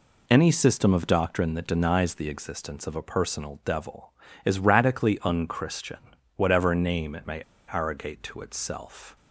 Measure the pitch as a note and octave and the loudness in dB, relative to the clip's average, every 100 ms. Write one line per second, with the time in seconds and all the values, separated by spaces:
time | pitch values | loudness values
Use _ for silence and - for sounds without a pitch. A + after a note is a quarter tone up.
0 | _ _ _ B2 E3+ D#3+ C3 - G#2 F2+ | _ _ _ 6 6 6 2 4 4 4
1 | E2 F2 E2+ - E2 D#2+ - E2+ E2+ F2+ | 2 0 0 -2 -2 -2 -2 0 2 2
2 | F2 - D2+ C#2+ - D2 - D2 - D#2 | 0 -2 -8 -8 -12 -12 -12 -10 -8 -8
3 | - F#2+ F2 - D2+ C#2+ - D#2+ - - | -4 -2 -2 -4 -10 -10 -6 -6 -6 -18
4 | - _ - - - F#2+ G2 G#2 B2+ B2 | -20 _ -20 -6 -4 2 6 6 4 2
5 | A2+ G2 F#2 E2+ E2 - - - - - | 0 0 0 0 -2 -6 -8 -10 -12 -16
6 | _ _ _ - F#2+ F#2 F2 F2 F2 F2 | _ _ _ -2 2 4 4 2 0 -2
7 | D#2 D2+ - D#2+ - _ - F#2 D#2+ D2 | -6 -10 -10 -12 -14 _ -10 -6 -4 -6
8 | - D2+ - - - - - C#2+ - - | -10 -12 -16 -14 -14 -12 -10 -10 -12 -20
9 | - _ _ | -20 _ _